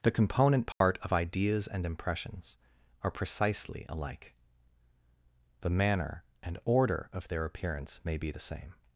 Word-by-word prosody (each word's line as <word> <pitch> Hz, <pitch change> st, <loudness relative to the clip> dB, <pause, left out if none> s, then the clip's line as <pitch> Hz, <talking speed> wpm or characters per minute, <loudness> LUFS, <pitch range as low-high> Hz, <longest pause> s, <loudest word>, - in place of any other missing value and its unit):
The 115 Hz, -, +6 dB
component 125 Hz, +4 st, +5 dB
part 95 Hz, -1 st, +3 dB
of -, -, -7 dB
ideas 95 Hz, +4 st, +2 dB
and 95 Hz, -4 st, -4 dB
impressions 85 Hz, +3 st, -5 dB, 0.5 s
are -, -, 0 dB
precisely 105 Hz, 0 st, 0 dB
alike. 75 Hz, -3 st, -8 dB, 1.3 s
The -, -, -2 dB
manner 95 Hz, -3 st, +1 dB, 0.2 s
and 85 Hz, 0 st, -7 dB
order 130 Hz, +2 st, +3 dB
of 95 Hz, -4 st, -8 dB
their 80 Hz, -2 st, -2 dB
appearance 80 Hz, -2 st, -5 dB
may 80 Hz, -2 st, -2 dB
be 75 Hz, 0 st, -4 dB
the -, -, -8 dB
same. -, -, -4 dB
95 Hz, 140 wpm, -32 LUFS, 85-105 Hz, 1.3 s, The